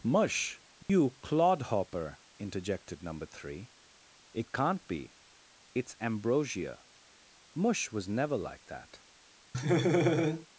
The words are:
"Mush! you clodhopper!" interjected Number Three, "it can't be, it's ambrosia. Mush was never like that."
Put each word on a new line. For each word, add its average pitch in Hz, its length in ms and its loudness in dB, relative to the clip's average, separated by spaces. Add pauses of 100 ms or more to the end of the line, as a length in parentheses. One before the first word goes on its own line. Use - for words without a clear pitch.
"Mush! - 600 2 (160)
you 170 320 4 (100)
clodhopper!" 120 960 0 (220)
interjected 92 640 -6
Number 80 240 -8
Three, 76 440 -12 (640)
"it 113 180 -4
can't 165 360 -2
be, 71 260 -6 (640)
it's - 240 -4
ambrosia. 113 840 -2 (680)
Mush - 380 0
was 101 160 -4
never 131 300 0
like 71 300 -8
that." - 340 -16 (1600)